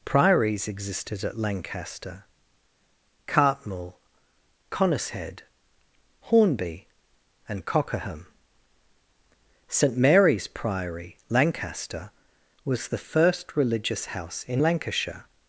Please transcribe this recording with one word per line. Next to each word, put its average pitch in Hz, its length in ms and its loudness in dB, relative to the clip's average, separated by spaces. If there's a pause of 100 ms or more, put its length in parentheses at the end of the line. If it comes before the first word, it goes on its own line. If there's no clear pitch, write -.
Priories 139 640 4
existed 101 560 -6
at 104 140 -4
Lancaster, 98 880 -6 (1000)
Cartmel, 104 720 0 (720)
Conishead, 127 720 -2 (800)
Hornby, 113 680 4 (600)
and 98 180 -6
Cockerham. 101 600 -2 (1400)
Saint 127 300 0
Mary's 143 500 4
Priory, 90 680 -6 (120)
Lancaster, 120 840 -2 (540)
was 131 220 -2
the - 100 -4
first - 580 0
religious 117 520 0
house - 400 -8
in 127 140 0
Lancashire. 156 640 -2 (240)